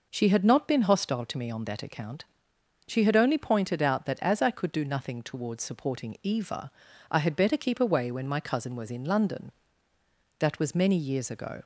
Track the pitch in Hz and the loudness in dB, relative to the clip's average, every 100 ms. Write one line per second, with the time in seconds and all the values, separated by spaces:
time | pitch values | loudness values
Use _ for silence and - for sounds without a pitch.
0 | _ - 208 202 202 269 - 294 196 196 | _ 2 4 6 6 4 4 2 4 4
1 | - 123 117 135 120 113 107 104 110 - | 2 -4 -4 -6 -4 -4 -6 -6 -8 -10
2 | 110 139 - _ _ _ _ _ - 233 | -10 -10 -16 _ _ _ _ _ -4 2
3 | 214 214 247 302 - 214 185 156 147 131 | 4 6 4 2 0 0 0 2 2 0
4 | - 135 175 214 262 - 175 156 143 135 | -2 -2 0 2 0 0 -4 -2 -2 -4
5 | 131 120 - 131 120 117 - - 139 123 | -4 -8 -8 -8 -6 -8 -10 -6 -4 -4
6 | 117 - 196 220 202 - - _ - - | -8 -6 -4 -4 -4 -8 -8 _ -20 -20
7 | - 160 160 147 202 302 - 240 240 156 | -2 0 2 2 2 2 -2 0 2 2
8 | 123 123 135 143 - 127 123 123 107 120 | 0 -6 -4 -4 -2 -4 -4 -8 -8 -6
9 | 139 208 208 - - _ _ _ _ _ | 0 2 2 -2 -12 _ _ _ _ _
10 | _ _ _ _ 151 - 151 170 190 185 | _ _ _ _ -2 0 -2 2 2 2
11 | 139 135 120 113 110 - | 0 -4 -4 -8 -8 -10